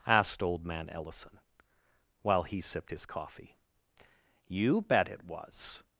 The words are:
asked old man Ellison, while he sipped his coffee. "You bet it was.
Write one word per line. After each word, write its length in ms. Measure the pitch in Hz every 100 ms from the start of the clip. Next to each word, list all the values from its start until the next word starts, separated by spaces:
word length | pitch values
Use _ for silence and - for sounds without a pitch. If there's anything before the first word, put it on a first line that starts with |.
asked 360 | - 110 104 -
old 240 | 92 87
man 240 | 85 82 80
Ellison, 500 | 82 78 - - - _ _ _ _ _ _ _ _
while 220 | 104 95
he 180 | 85 98
sipped 320 | - - -
his 160 | 78 -
coffee. 520 | - 76 - - _ _ _ _ _ - _ _ _ _
"You 340 | 92 113 208
bet 280 | 208 113 90
it 160 | 98
was. 600 | 85 80 - - - - _